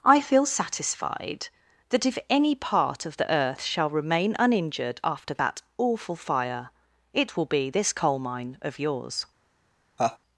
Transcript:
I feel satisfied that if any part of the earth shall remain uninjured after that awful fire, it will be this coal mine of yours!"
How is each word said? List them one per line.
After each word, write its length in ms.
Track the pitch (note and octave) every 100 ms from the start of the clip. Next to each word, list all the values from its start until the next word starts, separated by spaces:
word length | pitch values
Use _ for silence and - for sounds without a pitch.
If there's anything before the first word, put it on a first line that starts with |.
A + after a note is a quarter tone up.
I 160 | - C#4+
feel 280 | C#4 C4+ C#4+
satisfied 1000 | - F3 - - - - - - - - _ _ _ _
that 180 | A#3+ C4
if 100 | - -
any 280 | C#4 D4+
part 500 | C#4 - G3 C3+ B2+
of 120 | E3 -
the 140 | -
earth 300 | D#3 C3 C3
shall 300 | - - D#3
remain 440 | D3+ D3+ E3 G3 G#3
uninjured 600 | B3 A3+ D#3+ - B2 B2
after 320 | E3 D3 -
that 260 | C#3+ C#3 - _ -
awful 380 | A#3+ A3+ -
fire, 560 | E3 - C3+ B2 B2 B2 _ _ _ _
it 240 | - C4+ -
will 100 | D3+
be 220 | D3 C3+
this 240 | F#3 G#3
coal 280 | - D#3 C3+
mine 380 | C3 B2 B2 C3
of 180 | D#3 C3+
yours!" 460 | D3 C3+ A#2+ - - _ _ _ _ _ _ _ - - _